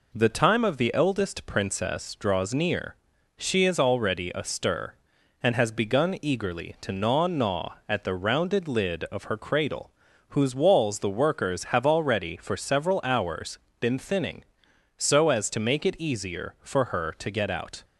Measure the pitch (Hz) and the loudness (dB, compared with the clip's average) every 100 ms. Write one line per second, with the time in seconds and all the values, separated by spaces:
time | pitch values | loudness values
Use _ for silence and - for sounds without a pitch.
0 | _ 110 110 - 160 226 226 139 117 - | _ 2 2 6 4 6 2 2 0 4
1 | 175 196 196 - - 110 98 - 85 87 | 2 2 -4 -6 -2 0 0 -2 -4 -4
2 | - - 104 95 95 131 170 110 - - | -8 -4 0 0 0 -2 0 -2 -6 -16
3 | _ _ _ _ - 190 185 165 131 127 | _ _ _ _ -2 2 2 4 2 4
4 | 104 92 90 - - - 107 73 55 _ | 2 0 -4 -6 -6 -2 -2 -2 -6 _
5 | _ _ _ _ 123 113 117 110 107 127 | _ _ _ _ 0 2 0 0 0 2
6 | 175 190 147 123 101 87 82 - - 95 | 2 -2 -2 -2 -2 -6 -10 -10 -8 -2
7 | 110 139 180 165 110 87 - - - 104 | 0 2 0 0 0 0 -6 -12 -6 -4
8 | - 92 104 143 180 196 160 117 92 85 | -2 -2 0 0 0 -2 0 0 0 -4
9 | 82 101 - 110 - 143 147 65 - _ | -6 -8 -6 -8 0 0 0 -4 -10 _
10 | _ _ _ 143 139 127 175 180 107 104 | _ _ _ 0 0 4 4 6 4 0
11 | 104 98 151 - 95 90 - 123 135 160 | -2 0 0 0 -2 -2 0 2 4 2
12 | 147 107 85 - - 98 - 139 165 190 | 2 0 -2 -10 -6 -6 0 0 2 -2
13 | 131 127 87 80 107 - _ _ 117 131 | 0 0 0 -4 -8 -14 _ _ -2 -2
14 | - 196 120 - - _ _ _ _ _ | -2 -2 -2 -6 -20 _ _ _ _ _
15 | - 143 160 117 - 117 110 151 185 - | 4 6 6 4 0 -2 0 0 0 -2
16 | 160 113 95 85 - _ - 139 123 92 | -4 -4 -4 -8 -10 _ -2 0 0 -2
17 | 80 - - 104 101 85 - - _ | -4 -6 -6 -2 -2 -4 -6 -16 _